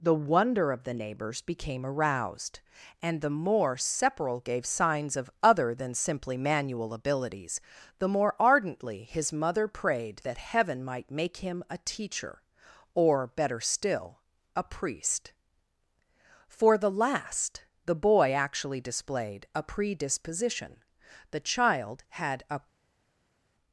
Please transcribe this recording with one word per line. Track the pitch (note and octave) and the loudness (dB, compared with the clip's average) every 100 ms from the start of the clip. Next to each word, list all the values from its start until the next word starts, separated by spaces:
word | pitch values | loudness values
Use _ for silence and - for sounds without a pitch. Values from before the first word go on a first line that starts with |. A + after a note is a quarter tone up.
The | E3 | 4
wonder | D#3 C#3+ E3+ A#3 A3+ D3+ | 2 4 4 4 2 2
of | B2 | 0
the | B2+ | -4
neighbors | A#2+ G#2+ G#2+ A2 - | -6 -6 -6 -8 -6
became | - E3+ D#3 B2+ | -8 -6 -6 -6
aroused, | C3 C#3 D3+ C3+ G2+ - - - _ - - _ | -6 0 2 2 -2 -6 -12 -14 _ -20 -20 _
and | E3+ E3 | -4 -2
the | D3 | -2
more | D3 F3 G#3+ D3+ | -2 2 4 2
"Sepperl" | B2+ - - C4 C4 C#3 B2 | 0 -2 0 0 0 -4 -2
gave | - B2 | -2 -4
signs | - - E3+ D3+ D3 | -2 0 2 2 -2
of | C#3 B2 _ | -4 -6 _
other | A3 G3 A#2+ | 6 6 2
than | A#2+ C3 | -2 -6
simply | B2 - D3 - B2+ | -4 -2 -2 -4 -2
manual | C#3 D3+ C#3 A#2+ A2+ | 0 0 0 -4 -4
abilities | A2+ C#3 C#3 B2 G2 E2+ - - - - _ | -2 0 0 -2 -8 -8 -10 -10 -20 -20 _
the | F#3+ | 0
more | G3+ G#3 - | 2 2 4
ardently | A#3+ C#4 F#3+ B2+ B2 G2+ | 6 6 4 -8 -10 -10
his | A2 E3 D3+ | -6 -4 -2
mother | D3+ D#3+ F#3+ G#3+ | 0 0 0 -2
prayed | - F#3+ B2+ A2+ G2+ | -2 -2 0 -4 -8
that | C3 A#2+ | -8 -8
heaven | - A#3 F#3+ B2+ | -2 0 0 -2
might | C3 B2+ - | -6 -8 -6
make | C#3+ F3 - | -4 -4 -4
him | F#3 F3+ - | -8 -8 -8
a | - | -8
teacher | - - G#3 - - - _ _ - - _ | -8 -6 -8 -8 -10 -14 _ _ -20 -20 _
or, | - E3 C#3 B2 | 4 6 4 0
better | - D3 A#2 | -2 -2 -2
still, | - - G3+ D3 F2+ - _ _ _ | -4 -2 0 -2 -4 -18 _ _ _
a | - | -6
priest. | - - F3 F#2 - - - _ _ _ _ _ _ _ _ _ _ - _ | -6 -6 -6 -4 -4 -4 -8 _ _ _ _ _ _ _ _ _ _ -20 _
For | - A3 G#3+ | 4 6 6
the | G3+ | 2
last, | F#3+ A#3+ B3 - - - - _ _ | 2 0 0 -4 -4 -4 -8 _ _
the | - | -4
boy | D#3+ G#3 G#3 C3+ | 0 6 6 6
actually | C3+ C#3 - C#3+ C3+ | 4 -2 -4 -6 -6
displayed | B2 - - C3 A2 G2+ - | -6 -8 -4 -4 -4 -10 -8
a | D#3 | -8
predisposition. | - - G#3 F#3 C#3 - - E3 A#3+ - - - _ _ - - - | -6 -4 -2 -2 -2 -4 -4 -4 -2 -2 -10 -18 _ _ -20 -20 -10
The | D3+ | -6
child | - - A#3+ D3+ G#2 B2+ _ | -4 2 4 2 -4 -12 _
had | - D#3 B2+ - | -6 -4 -4 -4
a | D3 _ _ _ _ _ _ _ _ _ _ _ | -8 _ _ _ _ _ _ _ _ _ _ _